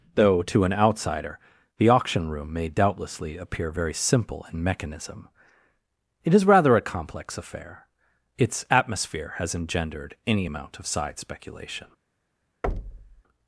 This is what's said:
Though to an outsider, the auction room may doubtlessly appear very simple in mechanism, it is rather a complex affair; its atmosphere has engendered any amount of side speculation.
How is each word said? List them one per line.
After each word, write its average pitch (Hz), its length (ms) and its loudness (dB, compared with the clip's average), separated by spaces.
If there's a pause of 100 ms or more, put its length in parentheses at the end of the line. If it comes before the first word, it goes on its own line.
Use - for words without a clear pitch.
(140)
Though 98 280 6
to 98 200 2
an 92 100 2
outsider, 87 640 0 (380)
the 110 120 6
auction 101 400 2
room 76 240 -8
may 82 160 -4
doubtlessly 80 680 -2
appear 85 340 -6
very 82 220 -4
simple - 580 -2
in 82 120 -6
mechanism, - 680 -6 (960)
it 165 100 4
is 196 120 8
rather 175 300 8
a 104 60 6
complex - 560 -8
affair; 82 500 -14 (500)
its - 320 0
atmosphere 95 680 0
has 87 180 -4
engendered 80 600 -6 (120)
any 104 180 2
amount 73 360 -10
of - 80 -12
side 73 320 -6
speculation. - 680 -14 (1600)